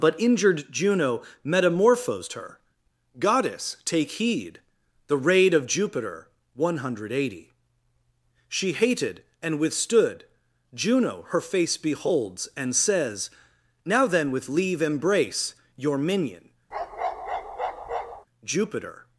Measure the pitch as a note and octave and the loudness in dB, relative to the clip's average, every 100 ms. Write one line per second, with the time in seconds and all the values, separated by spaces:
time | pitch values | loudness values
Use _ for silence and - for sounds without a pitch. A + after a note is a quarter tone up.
0 | D#3 D#3+ A#3 A#3 G3 D#3+ C#3+ B2 G3 G3 | 4 4 2 6 4 2 -4 -2 0 2
1 | C#3 A#2 - - C#3 F3+ F3+ E3+ A3 A#3+ | 0 -2 -8 -12 -2 2 2 6 6 4
2 | - G2+ - A#2 A2 - _ _ _ _ | 0 -6 -8 -12 -14 -18 _ _ _ _
3 | _ B2+ G3 B3+ E3+ F2 - - - E3 | _ 0 2 2 0 -4 -10 -8 -2 0
4 | D3 - A3+ F#3 E2+ - _ _ _ _ | -2 -2 -2 -2 -6 -16 _ _ _ _
5 | _ C#3+ C#3+ F#3 F#3+ E3 B2+ - G3+ C3+ | _ 0 4 6 6 4 2 -2 -2 -4
6 | G#2+ D#2+ - _ _ A#2+ E3 E3 C3 A2 | -8 -12 -18 _ _ -4 -2 -2 -6 -6
7 | G#2+ C3 C3+ F2 - _ _ _ _ _ | -4 -4 -4 -6 -20 _ _ _ _ _
8 | _ _ _ _ _ - F#3+ D3+ A#3 B3 | _ _ _ _ _ -4 -4 2 2 2
9 | A#2 F2 _ _ E3 D3+ D#3 - - A3+ | -4 -6 _ _ -6 -2 -2 -2 2 4
10 | C#3+ F#2+ - _ _ _ _ A#2+ F3 B3+ | 4 -2 -20 _ _ _ _ -4 2 2
11 | F#3+ F#2 - E3+ - F#3+ E3+ - D#3 C#3+ | 2 -4 -4 -4 0 -2 0 -2 -4 -2
12 | - E3 G#2 F#2 - - B2+ B2 - F#3+ | 0 0 -2 -8 -12 -6 -2 2 2 2
13 | C3 G2+ - - _ _ _ _ E3 A#3 | 0 -4 -10 -12 _ _ _ _ 0 2
14 | B3+ E3+ C#3+ C3 - D3+ F#3+ E3+ D#3 D3 | 4 2 2 -2 -2 0 0 0 0 0
15 | D#3+ G3+ G#2+ - - - _ - C#3+ C#3 | 2 2 2 -2 -6 -10 _ -4 -2 0
16 | D#3 G3 C3+ E2+ _ _ _ - - - | 0 0 -2 -6 _ _ _ -10 -10 -6
17 | - - - - - - - - - - | -6 -6 -8 -8 -8 -8 -8 -8 -8 -8
18 | - - _ _ G#2+ F3 G#3+ A#2 F2 - | -8 -16 _ _ -6 -2 -2 -4 -10 -16
19 | _ | _